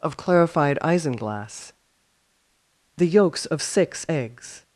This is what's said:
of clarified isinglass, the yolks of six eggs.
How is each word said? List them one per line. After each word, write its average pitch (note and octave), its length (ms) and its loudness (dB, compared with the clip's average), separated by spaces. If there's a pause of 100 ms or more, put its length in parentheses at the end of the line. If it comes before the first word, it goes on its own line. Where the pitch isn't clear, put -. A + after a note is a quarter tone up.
of D#3 160 -6
clarified E3 640 2
isinglass, A#2 880 -4 (1200)
the F3 120 2
yolks F#3 380 4
of D#3 160 -4
six - 460 0
eggs. A#2+ 560 -6 (120)